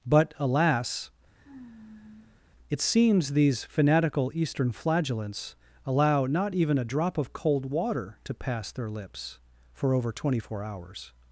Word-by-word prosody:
But, 150 Hz, +4 st, +5 dB
alas! 140 Hz, -2 st, +1 dB, 1.6 s
it -, -, -2 dB
seems 210 Hz, -, +4 dB
these 140 Hz, -5 st, +3 dB
fanatical 150 Hz, -3 st, +3 dB
Eastern 140 Hz, -6 st, -1 dB
flagellants 115 Hz, -, -3 dB, 0.3 s
allow 145 Hz, 0 st, +3 dB
not 185 Hz, +8 st, -1 dB
even 160 Hz, -5 st, +2 dB
a 125 Hz, -, -2 dB
drop 155 Hz, +9 st, -2 dB
of 140 Hz, -5 st, -2 dB
cold 140 Hz, -4 st, -1 dB
water 150 Hz, -, -3 dB
to 135 Hz, -, -6 dB
pass 115 Hz, -4 st, -6 dB
their 115 Hz, -4 st, -6 dB
lips 90 Hz, -, -10 dB, 0.4 s
for 130 Hz, -, 0 dB
over 120 Hz, -3 st, 0 dB
twenty 130 Hz, +2 st, -1 dB
four 110 Hz, -2 st, -7 dB
hours. 95 Hz, -2 st, -11 dB
135 Hz, 135 wpm, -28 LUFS, 115-155 Hz, 1.6 s, But